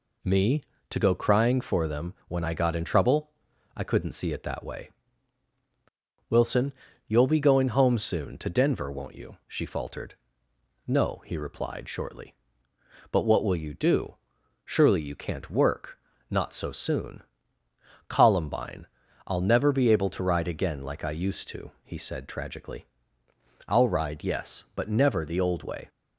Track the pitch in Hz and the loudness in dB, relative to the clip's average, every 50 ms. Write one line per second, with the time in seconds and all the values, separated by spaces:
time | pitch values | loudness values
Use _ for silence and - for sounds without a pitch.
0 | _ _ _ _ _ 95 95 98 95 110 139 151 - _ _ _ _ _ - 92 | _ _ _ _ _ 2 2 4 4 2 0 -2 -4 _ _ _ _ _ -2 2
1 | 98 98 90 - - - 101 107 117 120 127 131 - - 107 87 80 78 73 73 | 2 2 2 2 2 4 4 4 4 4 2 0 0 0 0 0 0 0 -2 -4
2 | 80 87 - _ _ _ 90 87 82 80 85 80 87 85 82 82 82 - - 101 | -6 -8 -10 _ _ _ -4 -4 -2 -2 -2 0 0 0 0 -2 -4 2 2 4
3 | 95 120 139 151 - _ _ _ _ _ _ _ _ _ _ - 101 - - 101 | 4 4 2 2 -2 _ _ _ _ _ _ _ _ _ _ -10 -4 0 0 0
4 | 80 82 - - - 82 76 69 - - 67 - - - - - - - _ _ | 0 -2 -6 -4 -4 -4 -4 -4 -6 -8 -8 -8 -8 -10 -10 -10 -12 -16 _ _
5 | _ _ _ _ _ _ _ _ _ _ _ _ _ _ _ _ _ _ _ _ | _ _ _ _ _ _ _ _ _ _ _ _ _ _ _ _ _ _ _ _
6 | _ _ _ _ _ _ - 117 120 - - 127 131 139 - _ - - _ _ | _ _ _ _ _ _ 4 4 4 4 2 0 0 0 -6 _ -20 -20 _ _
7 | _ _ 107 117 127 131 156 156 139 147 135 135 131 127 104 135 131 127 123 110 | _ _ 4 4 4 4 2 4 4 4 4 6 2 2 2 4 4 4 4 2
8 | - - 95 82 71 57 62 - - - 85 120 131 151 123 - 73 69 71 69 | 0 0 -2 -4 -4 -6 -10 -6 -6 -2 0 2 2 2 0 -2 -4 -6 -6 -8
9 | 67 67 - - 65 - - _ _ _ - - 85 - - 73 62 - - - | -10 -10 -12 -14 -14 -14 -16 _ _ _ -8 -8 -8 -6 -6 -6 -6 -6 -8 -10
10 | - - - _ _ _ _ _ _ _ _ _ _ _ _ _ _ 123 127 143 | -10 -10 -14 _ _ _ _ _ _ _ _ _ _ _ _ _ _ -2 0 2
11 | 104 65 50 - - - 90 78 73 71 - - - - - 50 58 - - - | 2 0 -2 -8 -8 -6 -6 -4 -4 -8 -6 -6 -6 -6 -6 -10 -10 -8 -6 -6
12 | 67 - - 60 - - _ _ _ _ _ _ _ _ _ _ _ _ - - | -6 -6 -8 -12 -16 -16 _ _ _ _ _ _ _ _ _ _ _ _ -20 -20
13 | - - - 98 87 113 107 - - 104 92 82 78 76 76 - - 170 160 85 | -12 -2 0 0 4 4 4 4 4 2 0 -2 -2 -8 -6 -2 0 2 2 2
14 | 62 - - _ _ _ _ _ _ _ _ _ _ - - - 156 127 101 82 | -2 -6 -12 _ _ _ _ _ _ _ _ _ _ -4 2 4 6 6 6 2
15 | 76 71 71 - - - 87 - - - 90 120 143 107 65 - - - - _ | 0 -4 -10 -8 -6 -8 -8 -8 -8 -4 0 2 2 2 0 -2 -10 -18 -20 _
16 | _ _ _ _ _ _ - 101 87 - - - - 73 - - - - 156 113 | _ _ _ _ _ _ -2 -2 -2 -2 -4 -6 -6 -4 -4 -4 -2 -2 -2 -2
17 | 71 58 50 - - _ _ _ _ _ _ _ _ _ _ _ _ - - - | -4 -6 -12 -16 -20 _ _ _ _ _ _ _ _ _ _ _ _ -20 -20 -20
18 | _ _ - - 127 113 101 90 80 71 - - 60 - - - - _ _ _ | _ _ 4 6 6 6 6 4 0 -2 -6 -6 -8 -10 -12 -14 -16 _ _ _
19 | _ _ _ _ - - 95 92 90 98 117 123 139 147 131 139 127 113 110 98 | _ _ _ _ -6 -4 -2 0 4 4 4 4 4 2 2 2 4 4 4 4
20 | 98 95 - - 95 92 87 85 82 85 82 80 95 87 76 69 67 69 73 - | 2 -2 -2 -2 0 2 2 2 0 -2 -2 -2 -2 -2 -2 -4 -6 -8 -8 -6
21 | - 80 76 80 90 98 92 - - - - - - - _ _ _ _ 82 80 | -6 -6 -4 -2 -2 -2 -2 -4 -8 -8 -10 -12 -12 -14 _ _ _ _ -10 -8
22 | - - 80 67 65 - - 71 71 71 - - - - 60 58 - _ _ _ | -8 -6 -8 -8 -10 -8 -8 -8 -8 -8 -10 -10 -10 -10 -10 -10 -12 _ _ _
23 | _ _ _ _ _ _ _ _ _ _ _ _ - - 98 117 127 113 90 76 | _ _ _ _ _ _ _ _ _ _ _ _ -6 0 2 2 2 4 2 0
24 | 78 73 76 76 - 95 78 - - - - - - _ _ - 87 98 107 113 | 0 -2 -6 -4 -4 -2 -2 -2 -4 -8 -12 -12 -14 _ _ -6 -4 -2 2 2
25 | 139 143 107 90 80 73 82 92 90 90 90 80 - - 50 - - - _ _ | 2 2 2 0 -4 -2 0 0 0 0 0 -2 -4 -8 -8 -8 -10 -16 _ _
26 | _ _ _ | _ _ _